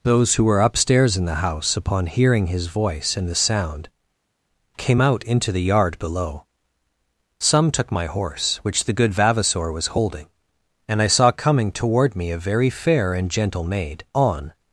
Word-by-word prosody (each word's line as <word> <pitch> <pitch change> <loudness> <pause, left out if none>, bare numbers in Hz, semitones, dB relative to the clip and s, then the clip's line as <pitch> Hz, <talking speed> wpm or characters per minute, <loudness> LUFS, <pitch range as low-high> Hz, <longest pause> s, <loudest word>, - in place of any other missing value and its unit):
Those 120 -1 +4
who 115 - +2
were 105 -2 +3
upstairs 125 0 +4
in 95 -2 -2
the 80 0 -4
house, 80 -4 -1
upon 95 0 -3
hearing 115 +2 +2
his 90 0 -4
voice 85 -3 -3
and 95 -3 -5
the 85 - -7
sound, 85 -5 0 0.9
came 125 -1 +1
out 130 -4 +2
into 120 -1 -1
the 90 -1 -3
yard 95 -2 +1
below. 80 -3 -7 0.9
Some 155 +1 +4
took 125 -4 -3
my 85 -5 -2
horse 80 - -3
which - - 0
the - - -3
good 115 -5 +2
vavasor 100 -5 +1
was 80 +1 -4
holding; 105 -10 -3 0.6
and 110 0 +1
I - - +3
saw 120 +5 +6
coming 125 -7 0
toward 120 +5 0
me 85 -1 -5
a 85 - -5
very 105 +8 0
fair 130 - 0
and 90 0 -4
gentle 95 -1 -2
maid. 85 -3 -6
On 80 - -1
100 Hz, 175 wpm, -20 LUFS, 85-120 Hz, 0.9 s, saw